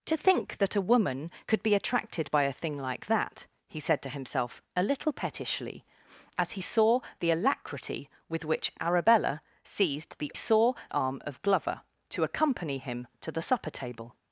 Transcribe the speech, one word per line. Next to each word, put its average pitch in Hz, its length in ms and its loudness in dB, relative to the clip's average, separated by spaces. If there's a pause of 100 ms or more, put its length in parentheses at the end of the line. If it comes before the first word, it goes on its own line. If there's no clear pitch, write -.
"To 320 120 0
think 330 400 2
that - 180 0
a 190 120 0
woman 165 420 2 (160)
could 214 160 0
be 208 120 2
attracted - 580 -2
by 143 120 4
a 139 100 0
thing 151 240 -4
like 131 300 -6
that!" - 400 -2 (200)
he 151 140 -8
said 156 220 2
to 131 120 -8
himself 131 460 -4 (140)
a 180 60 2
little 269 300 0
pettishly, - 720 -6 (540)
as 175 140 0
he 190 100 -6
saw 226 400 4 (180)
the 165 120 2
alacrity 160 760 -2 (200)
with 160 160 -4
which - 340 -2
Arabella 170 600 4 (200)
seized - 560 -2
the 147 180 -6
saw 226 400 2 (160)
arm 135 340 0
of - 180 -8
Glover - 380 0 (300)
to 170 120 0
accompany 160 560 0
him 123 300 -6 (120)
to 160 120 -6
the 165 100 -2
supper - 280 -2
table. 120 440 -10 (160)